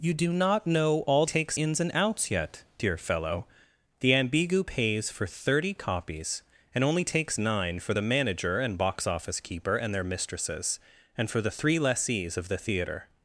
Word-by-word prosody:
"You 170 +1 +1
do 170 +2 +1
not 190 +4 +3
know 155 -2 +3
all 145 +3 +4
takes 160 0 +1
ins 155 +1 +1
and 170 0 0
outs 210 +2 +2
yet, - - -3 0.2
dear - - 0
fellow. - - -3 0.5
The 130 0 +6
Ambigu 165 +9 +3
pays 110 -3 0
for 110 - -4
thirty 150 - 0
copies, 85 - -4 0.3
and 125 - +1
only 165 +6 +3
takes 160 -1 +1
nine 100 -5 -1
for 110 - -2
the 105 -1 +1
manager 125 +4 +1
and 120 -8 -1
box 95 0 0
office - - -3
keeper 85 -1 -2
and 115 -3 -2
their 95 -2 -1
mistresses, 90 0 -2 0.4
and 110 -3 -1
for 115 - 0
the 110 - -1
three 155 +2 +2
lessees 120 - +1
of 90 0 -5
the 95 - -2
theatre. 95 -4 -4
130 Hz, 180 wpm, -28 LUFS, 105-160 Hz, 0.5 s, The